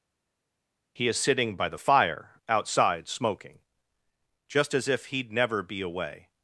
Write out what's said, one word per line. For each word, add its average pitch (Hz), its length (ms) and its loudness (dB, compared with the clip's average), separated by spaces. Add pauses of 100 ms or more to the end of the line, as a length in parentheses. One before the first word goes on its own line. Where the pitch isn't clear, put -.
(960)
He 123 120 0
is 110 100 0
sitting 123 380 0
by 87 120 -2
the 80 80 -8
fire 104 720 2
outside 98 600 0
smoking, - 500 -6 (880)
just 143 260 0
as 131 140 0
if 131 200 -2
he'd 127 260 -6
never 113 280 2
be 95 200 -8
away. 87 480 -6 (160)